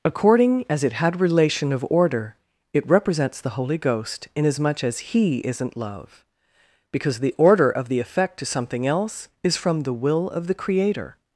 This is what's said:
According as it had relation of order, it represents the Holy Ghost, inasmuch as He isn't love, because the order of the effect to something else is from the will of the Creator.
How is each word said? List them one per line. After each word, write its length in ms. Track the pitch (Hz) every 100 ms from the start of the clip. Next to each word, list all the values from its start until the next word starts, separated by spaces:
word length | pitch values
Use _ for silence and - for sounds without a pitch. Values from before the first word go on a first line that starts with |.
According 600 | 165 - 202 233 247 254 -
as 120 | 151 131
it 80 |
had 260 | 113 165 175
relation 540 | 180 165 156 - 147
of 120 | 131 131
order, 480 | 170 175 123 110 _ _ _ _
it 160 | 147 127
represents 540 | 185 202 160 135 -
the 80 | 131
Holy 280 | 131 127 156
Ghost, 520 | 135 113 107 - -
inasmuch 480 | - 151 139 147 147
as 180 | 123 -
He 400 | - 233 202 127
isn't 380 | - 123 127
love, 480 | 117 107 98 - _ _ _ _ _ _ _ _
because 280 | 139 151 113
the 140 | 135
order 360 | - 165 202 131
of 180 | - 120
the 100 | 127
effect 380 | 113 - 185 -
to 60 |
something 400 | 135 135 120 120
else 440 | 131 165 214 - - _
is 140 | 180 -
from 240 | 180 160
the 120 | 135
will 360 | 120 135 160 180
of 160 | 170
the 80 | 175
Creator. 640 | 190 - 190 196 165 76 - _